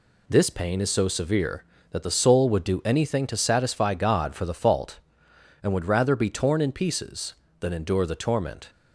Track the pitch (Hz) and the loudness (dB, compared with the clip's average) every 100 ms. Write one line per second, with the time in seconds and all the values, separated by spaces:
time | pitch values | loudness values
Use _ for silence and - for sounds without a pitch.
0 | _ _ _ 107 180 - 87 95 98 - | _ _ _ 2 2 -2 -4 -2 0 0
1 | 95 - 82 104 78 - _ _ _ 92 | 0 -2 -2 0 0 -6 _ _ _ -6
2 | - - 131 127 131 101 87 90 104 139 | -4 2 6 6 4 2 0 -2 2 0
3 | 151 135 135 110 - 117 123 - 104 92 | 0 -2 -4 -2 0 2 0 -2 -2 0
4 | 104 101 76 - 87 85 120 73 - - | 0 0 -2 -4 -6 0 2 2 -2 -16
5 | _ _ _ - - _ 104 95 85 107 | _ _ _ -20 -20 _ -2 -2 2 2
6 | 131 131 110 - 131 156 143 - 175 - | 2 2 0 0 0 2 -2 -2 -4 -4
7 | - - - - _ _ 87 85 78 95 | -10 -12 -14 -14 _ _ -6 -4 0 0
8 | 87 80 - 117 78 - - _ _ | 0 -2 -2 -2 -2 -10 -20 _ _